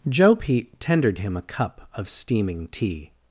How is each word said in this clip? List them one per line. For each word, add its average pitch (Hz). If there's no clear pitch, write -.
Joe 185
Pete 131
tendered 135
him 92
a 85
cup -
of 101
steaming 92
tea. 80